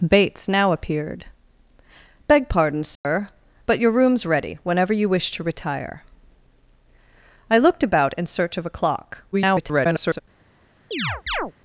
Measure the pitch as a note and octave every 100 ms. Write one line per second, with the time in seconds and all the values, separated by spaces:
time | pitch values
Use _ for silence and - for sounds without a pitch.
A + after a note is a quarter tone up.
0 | E3 G3+ F#3+ - - G3 G3 D#3+ - D3+
1 | D#3 F3+ - - _ _ _ _ _ -
2 | - _ - D4 C4 F3+ D#3 D3+ D3+ -
3 | C#3+ E3+ G3+ _ _ _ - - A#3 A3+
4 | B3+ B3+ E3 D3+ E2+ A2+ F3+ F3 F#3 G#3+
5 | G#3 F#3 - - E3 - D#3+ C#3 B2+ -
6 | - - - _ _ _ _ _ _ _
7 | _ _ _ _ _ A3+ D4+ - A3+ E3
8 | C#3 - F3 - E3+ - E3+ - D#3+ C#3
9 | - - _ G3 F#3+ F#3+ - D3 C3+ E3
10 | - D#3+ _ _ _ _ _ _ _ E4+
11 | E3+ - - - D#4 _